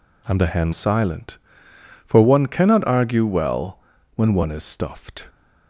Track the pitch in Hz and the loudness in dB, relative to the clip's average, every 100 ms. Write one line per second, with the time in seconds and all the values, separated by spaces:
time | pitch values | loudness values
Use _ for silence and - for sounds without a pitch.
0 | _ _ - 98 90 87 82 82 107 107 | _ _ -4 0 0 0 -2 -2 -2 0
1 | 101 78 - - _ _ - - - - | -2 -4 -14 -20 _ _ -20 -20 -20 -20
2 | _ 113 110 143 135 - 190 220 - 127 | _ 4 6 4 0 0 2 2 2 -2
3 | 120 117 110 90 76 60 92 - _ _ | 0 0 0 0 -2 -4 -6 -12 _ _
4 | _ - 110 95 80 78 - - 76 - | _ -2 0 2 -2 -4 -4 -4 -6 -10
5 | - - - _ _ _ | -18 -18 -20 _ _ _